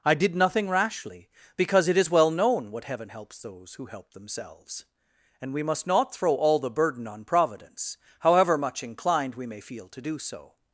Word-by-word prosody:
I 150 0 +5
did 180 +3 +1
nothing 185 +3 +2
rashly, 185 - -2 0.3
because 185 -1 +3
it 180 - +3
is 190 -3 +4
well 160 -2 +6
known 205 - 0
what 115 - -10
Heaven 125 -6 -9
helps 105 +1 -16
those 90 -2 -15
who - - -13
help - - -17
themselves, 100 +2 -11 0.6
and 130 +1 -8
we 150 +2 -3
must 155 +2 -3
not 190 +9 +2
throw 185 - +1
all 155 0 +3
the 130 -3 -6
burden 125 -3 -1
on 105 0 -14
Providence, 170 +3 -1 0.2
however 175 0 +5
much 140 -3 -5
inclined 135 +2 -2
we 125 +1 -10
may 110 -3 -12
feel 110 -3 -15
to 130 - -15
do 155 0 -6
so. - - -11
155 Hz, 195 wpm, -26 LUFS, 115-180 Hz, 0.6 s, well